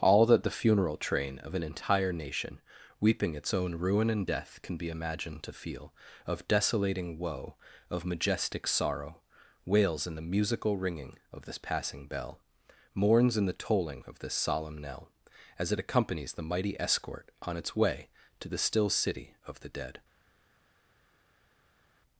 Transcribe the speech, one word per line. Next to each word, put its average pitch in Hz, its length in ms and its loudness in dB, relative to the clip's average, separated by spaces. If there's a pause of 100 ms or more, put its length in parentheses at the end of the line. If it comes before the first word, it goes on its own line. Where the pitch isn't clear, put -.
All 104 240 8
that 113 160 8
the 95 100 0
funeral 98 460 4
train 69 420 -2
of 82 140 -10
an 92 80 -2
entire 92 500 0
nation 73 480 -6 (400)
weeping 104 360 4
its - 180 -4
own 92 220 0
ruin 101 340 2
and 107 160 0
death 78 380 -4
can 87 160 -6
be 82 120 -4
imagined 80 540 -6
to - 100 -10
feel 73 400 -10 (320)
of 85 220 -4
desolating 98 720 0
woe, 80 380 -6 (340)
of 87 160 -4
majestic 90 600 -2
sorrow, 73 520 -2 (480)
wails 90 420 2
in 82 80 -6
the 78 60 -6
musical 101 560 0
ringing 82 400 -4 (160)
of - 120 -12
this - 120 -12
passing 73 500 -4
bell, 67 320 -6 (560)
mourns 110 400 6
in 104 100 4
the 92 80 0
tolling 82 540 -2
of - 120 -18
this - 140 -8
solemn 78 440 -2
knell, 71 320 -10 (480)
as 90 140 0
it 98 80 2
accompanies 90 540 0
the - 80 -8
mighty 90 380 -2
escort - 500 -4 (120)
on 85 160 -4
its - 180 -8
way 101 320 2 (320)
to - 80 -10
the 85 100 -4
still 104 320 2
city - 460 -2 (100)
of - 140 -12
the - 100 -12
Dead. 67 300 -8 (2250)